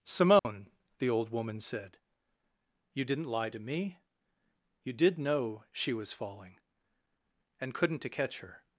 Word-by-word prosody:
"Simone," 175 - +5 0.3
the 130 - +1
old 115 -1 +1
woman 115 -2 -4
said. 100 -3 -2 0.9
"You 135 - -2
didn't 140 +2 -2
lie 115 -1 -1
to 115 - -10
me? 175 - -5 0.8
You 130 - -6
did 170 +7 +5
know 130 -7 -1
she 135 - 0
was 110 -3 -4
falling, 100 -2 -10 1.0
and 130 -1 -6
couldn't 165 -4 +1
to - - -5
catch - - -3
her?" - - -17
120 Hz, 145 wpm, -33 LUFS, 110-150 Hz, 1.0 s, Simone